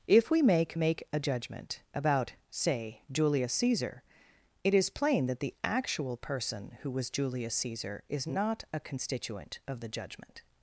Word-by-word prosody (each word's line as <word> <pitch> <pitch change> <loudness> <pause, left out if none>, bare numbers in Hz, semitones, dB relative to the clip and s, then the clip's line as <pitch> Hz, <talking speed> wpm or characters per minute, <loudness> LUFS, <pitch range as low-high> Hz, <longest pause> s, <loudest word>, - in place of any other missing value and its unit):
If 230 +7 +8
we 325 0 +6
make 165 - +5
make 160 0 +2
a 150 - +2
judgment 135 -5 -4
about 140 -4 +2 0.2
(say) 115 -9 -1
Julius 140 -3 +2
Caesar, 245 -2 +1 0.6
it 195 - +4
is 195 0 +6
plain 285 - +2
that 130 -1 -2
the 140 - -3
actual 150 - 0
person 120 -6 -4
who 140 - -3
was 130 -1 -2
Julius 125 -4 -1
Caesar 115 -4 -3
is 140 -2 -2
not 210 +7 -1
a 155 - -1
constituent 130 -7 -5
of 135 -3 -6
the 115 - -7
judgment. - - -9
140 Hz, 160 wpm, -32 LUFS, 125-165 Hz, 0.6 s, If